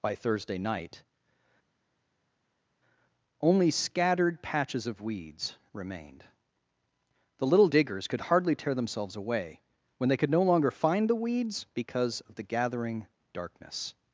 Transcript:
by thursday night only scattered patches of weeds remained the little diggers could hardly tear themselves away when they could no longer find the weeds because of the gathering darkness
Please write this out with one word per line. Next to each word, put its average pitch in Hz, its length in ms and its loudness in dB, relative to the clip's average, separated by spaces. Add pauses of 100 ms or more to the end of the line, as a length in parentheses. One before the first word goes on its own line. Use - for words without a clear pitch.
by 104 140 -2
thursday 104 420 -2
night 92 460 -6 (2250)
only 175 300 4
scattered 175 720 0
patches 135 460 -4
of 107 120 -8
weeds 90 560 -8 (160)
remained 87 520 -12 (1120)
the 135 80 -2
little 180 220 8
diggers 139 420 2
could 123 140 -4
hardly 175 340 2
tear - 180 -4
themselves 107 440 -4
away 98 420 -4 (380)
when 127 100 0
they 135 80 4
could 143 140 0
no 165 120 4
longer 170 300 4
find 202 380 0
the 240 60 2
weeds 233 580 -4
because 123 480 -4
of - 140 -20
the 107 80 -8
gathering 117 640 -4 (260)
darkness - 600 -10 (200)